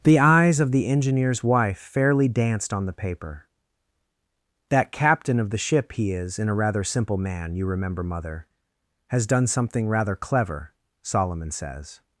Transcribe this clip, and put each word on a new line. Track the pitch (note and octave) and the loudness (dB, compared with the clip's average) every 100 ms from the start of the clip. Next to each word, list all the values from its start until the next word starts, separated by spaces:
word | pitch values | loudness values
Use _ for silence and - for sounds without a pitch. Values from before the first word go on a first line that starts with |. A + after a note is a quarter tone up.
The | D#3 D#3 | 6 6
eyes | D3 E3 E3+ D3+ | 6 6 6 4
of | C#3 | 2
the | C3 G#2 | 2 2
engineer's | C#3+ C3+ C3+ B2+ B2 | 0 2 2 0 0
wife | A#2 B2 G#2+ F#2 | 2 2 2 -2
fairly | - C#3 C3+ C#3+ C3+ | -6 0 2 4 2
danced | A#2 A#2 G#2+ - | 2 0 -2 -4
on | G2+ F#2+ | -4 -4
the | |
paper. | - F#2+ E2+ D#2+ D2+ _ _ _ _ _ _ _ _ _ _ _ _ _ | -6 -8 -6 -10 -14 _ _ _ _ _ _ _ _ _ _ _ _ _
"That | C3+ - | 0 0
captain | - D3+ D#3+ - A#2+ | 0 2 2 0 -2
of | G#2 | -2
the | G#2+ | -4
ship | - D3+ - | 0 -2 -2
he | - G#2 | -4 -4
is | F2+ F2+ F#2 | -2 -6 -4
in | G#2+ | -2
a | |
rather | G#2 G#2+ G#2 | 0 0 0
simple | F#2 C3 G#2+ G2 | -2 -4 -2 -2
man, | F#2+ F2 E2+ | -4 -6 -6
you | F2 | -4
remember, | F#2+ F#2 F#2+ F2+ | -4 -2 -4 -4
mother? | F2 E2+ E2 D#2+ - _ _ _ _ _ _ | -6 -6 -8 -12 -14 _ _ _ _ _ _
has | B2 G#2+ | -4 0
done | B2+ | 0
something | B2 - A#2+ A#2+ A2 | 0 0 -2 -2 0
rather | A2 G2+ | 0 -2
clever, | F#2+ - C3 F#2+ D2 D2+ _ _ _ | -4 -2 -2 -2 -6 -12 _ _ _
Solomon | - G#2+ F#2 E2+ D#2+ | -4 -2 -2 -4 -8
says." | - D2 C2+ D2 - _ _ | -8 -10 -12 -16 -20 _ _